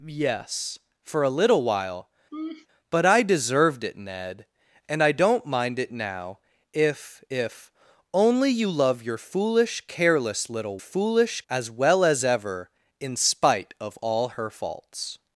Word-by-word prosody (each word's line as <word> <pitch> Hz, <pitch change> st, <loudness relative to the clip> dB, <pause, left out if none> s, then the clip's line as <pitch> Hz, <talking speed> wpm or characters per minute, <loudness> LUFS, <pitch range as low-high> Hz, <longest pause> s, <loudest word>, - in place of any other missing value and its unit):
"Yes, 150 Hz, -1 st, -4 dB, 0.2 s
for 150 Hz, -2 st, -2 dB
a 135 Hz, -, +3 dB
little 175 Hz, -, +4 dB
while; 95 Hz, -5 st, -3 dB, 0.8 s
but 165 Hz, +1 st, +1 dB
I 200 Hz, +6 st, +8 dB
deserved 150 Hz, -, +2 dB
it, -, -, -6 dB
Ned, 95 Hz, -2 st, -12 dB, 0.4 s
and 155 Hz, +1 st, 0 dB
I 150 Hz, -, +6 dB
don't 195 Hz, +10 st, +3 dB
mind 125 Hz, -3 st, -2 dB
it 125 Hz, -, -4 dB
now 95 Hz, -4 st, -8 dB, 0.3 s
if 155 Hz, -2 st, -1 dB
if 125 Hz, -4 st, -6 dB, 0.4 s
only 240 Hz, +8 st, +4 dB
you 230 Hz, -6 st, +1 dB
love 130 Hz, -6 st, +1 dB
your 115 Hz, -1 st, -6 dB
foolish, 225 Hz, -, 0 dB
careless 145 Hz, -, +1 dB
little 110 Hz, -4 st, -7 dB
foolish 225 Hz, -, 0 dB
as 125 Hz, -2 st, -4 dB
well 140 Hz, +10 st, +4 dB
as 150 Hz, -6 st, +4 dB
ever 105 Hz, -8 st, -2 dB, 0.3 s
in 130 Hz, -3 st, -8 dB
spite -, -, +3 dB
of 105 Hz, -1 st, -10 dB
all 115 Hz, +2 st, -2 dB
her 115 Hz, -2 st, -7 dB
faults." 110 Hz, +1 st, -9 dB
130 Hz, 140 wpm, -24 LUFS, 110-170 Hz, 0.8 s, I